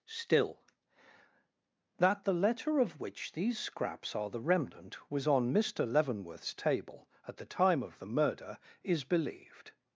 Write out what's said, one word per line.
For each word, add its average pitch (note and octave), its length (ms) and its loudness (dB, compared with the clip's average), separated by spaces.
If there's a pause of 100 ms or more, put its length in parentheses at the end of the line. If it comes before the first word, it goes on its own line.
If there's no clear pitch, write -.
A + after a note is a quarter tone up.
"Still" - 560 0 (1300)
"That F#3+ 260 2
the G3 100 2
letter A#3+ 460 2
of E3 200 0
which - 340 -8
these G#3+ 260 -2
scraps - 560 -6
are G#2 160 -2
the A2+ 100 -4
remnant A#2 720 -2
was C#3+ 160 0
on C3 260 4
Mister F#3 320 0
Leavenworth's A2+ 720 -2
table - 520 -2 (200)
at - 100 -10
the - 80 -10
time F3 380 2
of - 160 -10
the F#2+ 80 -10
murder A2+ 500 -2 (240)
is E3 220 -2
believed. - 720 -4 (220)